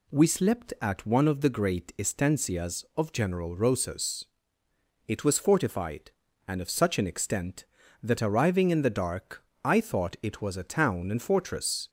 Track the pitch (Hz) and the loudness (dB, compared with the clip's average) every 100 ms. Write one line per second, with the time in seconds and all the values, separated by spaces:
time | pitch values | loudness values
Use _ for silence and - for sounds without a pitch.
0 | _ 139 165 - 185 240 - - 107 95 | _ 4 4 6 2 0 -6 -4 -4 -4
1 | 104 123 151 143 139 113 101 90 - - | 0 4 4 2 0 2 0 0 -6 -6
2 | 101 - 143 151 - 87 87 - - - | -6 0 0 2 -2 -4 -4 -8 -8 -6
3 | 160 - 101 87 85 87 117 131 - 78 | -4 -2 -2 -2 -6 0 2 2 -2 -6
4 | - - - _ _ _ _ _ _ _ | -6 -6 -12 _ _ _ _ _ _ _
5 | - 110 147 - - 196 120 101 85 76 | -6 0 2 2 4 4 2 -2 -6 -8
6 | - _ _ _ - 95 87 - 175 - | -16 _ _ _ -6 -6 -4 2 2 2
7 | 95 - - 104 90 - - _ - _ | -2 -2 -2 -2 -4 -10 -20 _ -20 _
8 | 110 117 110 107 160 185 185 165 135 101 | -2 0 2 4 4 4 2 2 2 0
9 | 87 90 _ - _ _ 131 202 226 104 | -2 -4 _ -20 _ _ 2 2 2 -2
10 | 87 - 107 - 104 92 90 - 143 90 | -2 -4 -8 -4 -6 -6 -6 0 0 0
11 | 92 117 - 190 - - - - - | -2 -4 0 -2 0 -6 -6 -6 -8